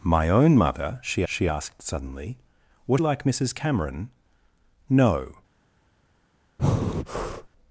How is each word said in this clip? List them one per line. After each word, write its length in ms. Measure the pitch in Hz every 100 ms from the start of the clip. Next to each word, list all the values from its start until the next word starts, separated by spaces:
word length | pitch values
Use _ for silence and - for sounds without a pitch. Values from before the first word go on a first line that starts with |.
"My 260 | 85 82 80
own 280 | 104 156 139
mother," 420 | 76 - 73 -
she 200 | - - 85
she 200 | - 90
asked 360 | 76 - -
suddenly. 560 | - 82 67 67 80 127 _ _ _ _ -
"Was 140 | 135
like 260 | 160 135
Missus 260 | 139 123 127
Cameron?" 600 | - 156 123 73 69 113 _ _ _ _ _ _ _ _
"No." 460 | 131 123 73 65 - _ _ _ _ _ _ _ _ _ _ _ - - - - - - - - - - _ _